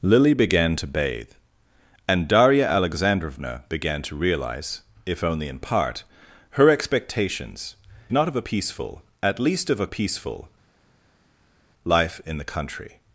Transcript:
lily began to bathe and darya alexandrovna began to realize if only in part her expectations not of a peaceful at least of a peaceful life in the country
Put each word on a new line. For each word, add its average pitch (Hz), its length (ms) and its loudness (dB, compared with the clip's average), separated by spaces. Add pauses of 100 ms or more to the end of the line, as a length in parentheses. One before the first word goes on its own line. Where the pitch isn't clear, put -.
lily 127 300 6
began 87 440 4
to 78 100 -8
bathe 67 420 -4 (760)
and 87 200 2
darya 127 380 6
alexandrovna 80 1040 -2
began 76 320 -2
to 73 140 -10
realize 73 640 -2 (240)
if 87 180 -4
only 80 240 -2
in 65 120 -10
part 78 440 -2 (480)
her 147 200 6
expectations - 1040 -4 (360)
not 151 160 2
of 156 80 -6
a - 60 0
peaceful - 640 -6 (200)
at 98 160 0
least 165 300 0
of 120 100 0
a 98 80 -2
peaceful 82 640 -6 (1400)
life 82 400 2
in 80 140 -6
the 73 60 -8
country - 560 -10 (160)